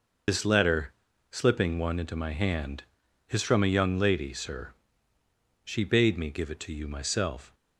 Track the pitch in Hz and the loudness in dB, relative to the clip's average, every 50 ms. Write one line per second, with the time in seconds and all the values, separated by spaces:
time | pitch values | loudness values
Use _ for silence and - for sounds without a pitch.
0 | _ _ _ _ _ - 95 - - 104 107 104 95 87 82 80 73 - _ _ | _ _ _ _ _ -4 -2 0 2 4 4 6 6 4 4 2 -2 -6 _ _
1 | _ _ _ _ _ _ - - - 123 120 - 98 85 82 85 85 82 85 87 | _ _ _ _ _ _ -10 2 2 2 4 4 0 0 0 -2 -2 -2 -2 -2
2 | 85 80 82 80 80 80 78 78 101 95 87 80 73 69 69 - - _ _ _ | -4 -4 -6 -4 -4 -4 -2 -2 0 0 0 -2 -4 -6 -8 -12 -14 _ _ _
3 | _ _ _ _ _ _ - 107 - - 127 107 101 95 95 98 95 92 92 92 | _ _ _ _ _ _ -4 -4 0 2 2 4 4 4 4 4 2 2 2 2
4 | 101 101 95 82 71 67 67 - - - 71 64 - - _ _ _ _ _ _ | 2 2 2 0 -2 -8 -8 -10 -10 -10 -10 -10 -12 -16 _ _ _ _ _ _
5 | _ _ _ _ _ _ _ _ _ _ _ _ _ - - 117 104 92 120 117 | _ _ _ _ _ _ _ _ _ _ _ _ _ -6 -4 -4 0 4 4 6
6 | 117 113 92 82 80 76 73 - 82 73 76 - - - 80 73 76 73 73 71 | 6 4 2 0 -6 -4 -4 -6 -6 -6 -6 -12 -10 -10 -8 -8 -8 -8 -8 -8
7 | 71 - - 113 98 82 64 60 - - _ _ _ _ _ | -6 -4 -2 0 -2 -2 -4 -8 -16 -20 _ _ _ _ _